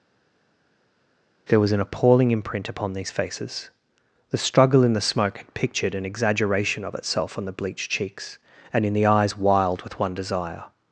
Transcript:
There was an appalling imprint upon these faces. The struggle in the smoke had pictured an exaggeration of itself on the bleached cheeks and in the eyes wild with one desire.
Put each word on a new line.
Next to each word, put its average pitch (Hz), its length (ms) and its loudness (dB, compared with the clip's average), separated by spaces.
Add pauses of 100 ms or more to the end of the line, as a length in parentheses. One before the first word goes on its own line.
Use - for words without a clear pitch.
(1500)
There 107 140 6
was 101 100 2
an 104 80 2
appalling 123 520 4
imprint 107 380 -4
upon 98 260 -6
these 95 180 -8
faces. - 580 -8 (600)
The 131 60 -2
struggle 131 480 4
in 117 80 4
the 107 80 0
smoke 104 380 -2
had - 160 -20
pictured - 380 -4
an 95 120 -6
exaggeration 104 800 0
of 92 100 -10
itself - 420 -4
on 98 80 -6
the 95 80 -8
bleached 95 380 -8
cheeks - 480 -8 (340)
and 110 120 2
in 104 80 0
the 104 140 4
eyes 104 300 4
wild 95 460 2
with - 160 -14
one 92 160 -2
desire. 92 500 -6 (260)